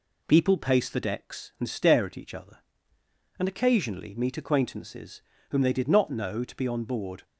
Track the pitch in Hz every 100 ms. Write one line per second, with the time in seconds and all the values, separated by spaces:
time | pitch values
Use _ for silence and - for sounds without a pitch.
0 | _ _ - 165 165 185 - 131 - 131
1 | 110 101 _ - - _ 120 - 175 139
2 | 95 - 110 87 92 - _ _ _ _
3 | _ _ _ - 185 - 254 233 131 90
4 | 95 104 127 151 - 147 123 104 98 -
5 | 92 - _ _ _ 139 127 127 123 202
6 | - 120 98 107 123 - 127 120 113 120
7 | 98 92 _